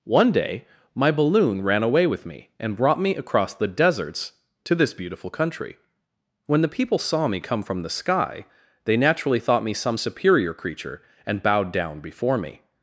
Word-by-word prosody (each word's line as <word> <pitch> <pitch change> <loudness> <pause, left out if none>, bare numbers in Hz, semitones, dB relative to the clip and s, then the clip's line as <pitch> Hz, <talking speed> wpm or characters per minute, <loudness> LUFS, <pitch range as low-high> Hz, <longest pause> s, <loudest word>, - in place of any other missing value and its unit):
"One - - +5
day - - -2 0.3
my 140 +4 +4
balloon 155 - +3
ran 100 +2 +2
away 145 +10 +4
with 160 - -4
me - - -15
and 110 -2 -4
brought 130 - +3
me 195 0 +1
across - - -1
the - - -2
deserts - - 0 0.3
to 170 - +1
this 160 -5 +2
beautiful 90 0 -10
country. 160 - -4 0.7
When 150 +1 +3
the 165 - +3
people 255 +12 -1
saw 160 -1 0
me 95 -7 -3
come 110 +2 -4
from 95 -3 -5
the 80 - -8
sky - - -1 0.4
they 110 0 +3
naturally 140 -2 +3
thought 120 -1 +2
me 110 -1 -3
some 115 +2 -2
superior 150 - +2
creature, - - -9 0.2
and 100 -1 -4
bowed 105 -3 +2
down 85 -5 -4
before 125 - -2
me. 95 -9 -8
120 Hz, 180 wpm, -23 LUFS, 100-155 Hz, 0.7 s, One